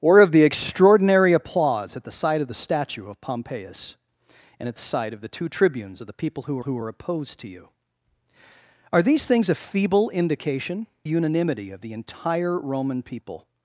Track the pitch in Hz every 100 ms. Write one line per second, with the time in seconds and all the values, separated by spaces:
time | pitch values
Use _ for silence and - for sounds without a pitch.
0 | 156 202 190 156 151 - - - 190 208
1 | 196 190 185 165 - 180 151 113 98 127
2 | 113 - 160 156 131 113 - 156 143 -
3 | 98 101 - 120 117 123 95 - - -
4 | _ _ _ _ _ _ 120 117 - 135
5 | 110 110 113 - 165 - 190 127 101 92
6 | 104 - 160 143 135 135 131 123 110 -
7 | - 170 143 - 110 90 - _ _ _
8 | _ _ _ _ _ _ _ _ _ 165
9 | 180 302 - 240 185 156 - 196 196 202
10 | 220 185 170 151 156 135 - 185 226 _
11 | 151 165 160 160 170 110 101 95 110 110
12 | - - 165 170 175 180 143 135 135 127
13 | - 117 - 80 _ _